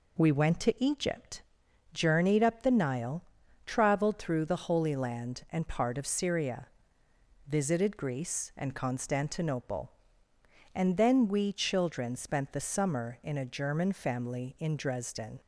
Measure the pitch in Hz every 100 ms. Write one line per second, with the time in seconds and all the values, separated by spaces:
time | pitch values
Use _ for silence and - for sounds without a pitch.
0 | _ - 160 139 151 170 - - 262 294
1 | - - - - _ _ _ _ _ -
2 | 165 160 185 208 226 - 262 240 151 127
3 | 117 160 - _ _ - - - 214 202
4 | 208 208 - 160 156 180 - 165 160 135
5 | 127 120 123 123 - 165 165 - 123 127
6 | 135 - 180 170 139 120 127 _ _ _
7 | _ _ _ _ - 151 139 170 202 -
8 | 139 123 180 - - - 139 - 131 127
9 | - 139 147 - 165 123 - 92 - _
10 | _ _ _ _ _ _ - - 185 180
11 | 226 262 214 208 202 - - 190 175 -
12 | 120 127 - 147 139 143 - - 196 135
13 | 117 120 - 147 127 - 143 151 185 196
14 | 143 123 120 123 127 - 160 151 143 127
15 | 120 - 113 127